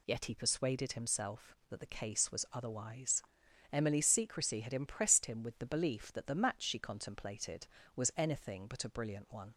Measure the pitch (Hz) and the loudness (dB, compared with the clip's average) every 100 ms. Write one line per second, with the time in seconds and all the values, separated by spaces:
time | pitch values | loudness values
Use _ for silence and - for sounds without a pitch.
0 | - 123 - 113 120 - 131 131 135 120 | -2 -2 -2 -2 -2 2 0 0 -2 -4
1 | 117 - 101 110 - - _ 113 - - | -2 -2 -2 -6 -14 -20 _ -12 -10 -6
2 | 110 101 - 110 - 123 120 110 110 120 | -2 0 0 -2 -4 -6 -6 -6 -8 -8
3 | 131 - - _ - - - 143 151 147 | 0 0 -2 _ -20 -20 -2 4 6 6
4 | 147 - 220 - - 110 113 131 143 - | 6 6 4 -2 -2 -2 -2 -4 -4 0
5 | - - - 113 113 - 120 151 170 107 | 6 6 6 -4 -6 -6 0 2 2 0
6 | - - - 147 254 - - 113 - 104 | -6 -8 -2 2 2 0 -4 -4 -6 -6
7 | - 101 101 101 - 85 - - - - | -6 -6 -8 -6 -8 -8 -12 -20 -12 -2
8 | 127 - 160 143 - 95 101 127 113 - | 0 2 2 0 -4 -8 -8 -6 -6 -4
9 | 110 101 101 110 98 | -4 -6 -10 -12 -10